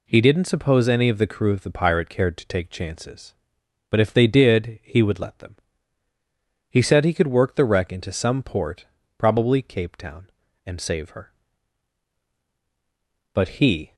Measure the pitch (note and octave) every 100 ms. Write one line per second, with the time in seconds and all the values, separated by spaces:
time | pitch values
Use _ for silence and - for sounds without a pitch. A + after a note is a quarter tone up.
0 | _ A2+ B2 D#3+ F#3 D#3+ C#3 C3 A#2+ A#2+
1 | B2 G#2+ G#2+ - G#2+ G2 F#2+ - F2+ E2+
2 | E2+ - F2+ E2 - F2+ E2+ - F2 E2
3 | - A#1+ - _ _ _ _ _ _ G#2+
4 | G#2+ B2 A#2 C3+ C3 A2 A2+ A2 _ A#2
5 | G#2 G2+ - _ - - _ _ _ _
6 | _ _ _ _ _ _ _ B2+ A#2 D3
7 | D#3+ E3 D#3 B2 B2+ - B2+ G2 F2+ F#2
8 | F#2 - A#2 C3+ - G#2+ D2+ D2 _ _
9 | _ _ A2 A2 A#2 C3+ - - F2 -
10 | E2 D#2 F#2+ _ _ _ - F2 - E2
11 | D2+ - - _ _ _ _ _ _ _
12 | _ _ _ _ _ _ _ _ _ _
13 | _ _ _ - F#2 - C#3+ D#2+ D2+